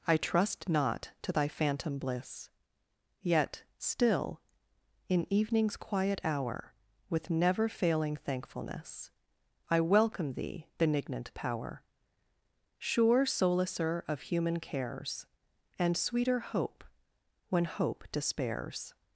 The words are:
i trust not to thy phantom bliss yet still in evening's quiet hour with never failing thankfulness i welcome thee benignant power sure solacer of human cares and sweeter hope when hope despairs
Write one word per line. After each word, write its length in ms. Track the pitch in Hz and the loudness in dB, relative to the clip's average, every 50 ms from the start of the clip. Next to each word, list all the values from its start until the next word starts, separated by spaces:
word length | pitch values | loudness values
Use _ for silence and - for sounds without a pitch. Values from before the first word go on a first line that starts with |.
| _ | _
i 100 | - 160 | 2 2
trust 500 | 156 - - - 170 202 - - _ - | 2 2 2 2 2 2 2 -2 _ -2
not 440 | - 160 151 139 120 - - - - - _ | 0 2 2 2 2 0 -2 -8 -14 -14 _
to 100 | - - | -6 -2
thy 160 | 175 151 147 | 0 0 0
phantom 520 | 147 - - 156 147 143 139 - 151 139 139 | 0 0 0 0 0 0 -2 -4 -4 -4 -2
bliss 500 | 135 131 127 123 120 - - - - - _ _ _ _ _ _ _ _ _ _ _ _ _ _ | -2 -2 -4 -4 -6 -10 -14 -16 -16 -18 _ _ _ _ _ _ _ _ _ _ _ _ _ _
yet 440 | - 180 170 156 147 - - - - _ _ | 0 2 4 4 4 2 -4 -16 -16 _ _
still 640 | _ - - - - 247 240 190 139 - - 156 - _ _ _ _ _ _ _ _ _ _ _ _ _ - | _ -6 -6 2 4 4 4 4 2 0 -2 -6 -10 _ _ _ _ _ _ _ _ _ _ _ _ _ 0
in 180 | 185 175 - - | 2 2 2 2
evening's 480 | 196 208 214 - 226 220 220 208 - | 2 2 2 2 2 2 2 2 -2
quiet 420 | - - - 214 190 190 196 202 - - | -6 -8 -4 -2 0 0 0 0 0 -2
hour 500 | 160 151 143 135 120 - - - - _ _ _ _ _ _ _ | -2 -2 0 -2 -2 -4 -6 -8 -12 _ _ _ _ _ _ _
with 220 | _ 170 160 - - | _ -2 -2 0 0
never 400 | 165 160 170 180 185 220 220 226 | 2 4 4 4 4 2 0 -2
failing 460 | - - 180 170 160 156 156 151 151 | 0 0 0 2 2 2 0 -2 -4
thankfulness 960 | - _ - 135 127 127 - - 127 123 110 - - 156 - - - - - _ _ _ _ _ _ _ _ _ _ _ _ | -4 _ -4 -4 -4 -6 -8 -10 -8 -8 -6 -8 -8 -10 -12 -14 -14 -16 -16 _ _ _ _ _ _ _ _ _ _ _ _
i 100 | 165 165 | 0 2
welcome 540 | 165 165 196 214 226 220 - - 165 139 123 | 4 4 4 4 4 2 0 -4 -4 -4 -4
thee 360 | - - 73 - 160 - _ _ - | -4 -6 -6 -6 -10 -12 _ _ 2
benignant 520 | 165 156 151 143 143 - 131 120 123 - _ | 2 4 4 2 0 -2 -6 -6 -6 -10 _
power 480 | - - 131 120 113 120 - - - _ _ _ _ _ _ _ _ _ _ _ _ _ _ _ _ _ _ _ _ | -6 -4 -2 -2 -2 -4 -8 -10 -12 _ _ _ _ _ _ _ _ _ _ _ _ _ _ _ _ _ _ _ _
sure 480 | - - - 233 226 226 240 254 277 | -8 -2 2 4 6 6 6 4 4
solacer 760 | 262 - - 190 180 180 180 185 185 - - 165 160 170 170 - | 2 2 2 2 2 4 2 0 -2 -2 -2 -2 -2 -2 -4 -4
of 140 | - 151 - | -6 -6 -6
human 380 | - - 170 170 165 170 165 170 | -4 -2 0 0 2 0 0 -2
cares 680 | - - - 135 127 120 110 - - - - - - _ _ _ _ _ _ _ _ _ _ | -4 -4 -4 -4 -4 -4 -6 -8 -8 -8 -10 -10 -12 _ _ _ _ _ _ _ _ _ _
and 180 | - 180 175 175 | 0 0 2 2
sweeter 440 | - - - 240 240 240 254 254 240 | 0 -2 -2 0 0 2 2 0 0
hope 440 | - - - 196 131 - _ _ - - _ _ _ _ _ _ _ _ _ _ _ _ | -2 -2 -2 -2 -2 -2 _ _ -20 -20 _ _ _ _ _ _ _ _ _ _ _ _
when 160 | 185 175 175 | 0 2 2
hope 400 | 165 - - 175 120 120 _ - - | 0 0 0 0 0 0 _ -10 -6
despairs 840 | - - - - - - 135 117 113 120 - - - - - - - _ _ _ _ | -6 -4 -4 -4 -4 -2 -2 -2 -2 -4 -6 -8 -10 -10 -12 -14 -18 _ _ _ _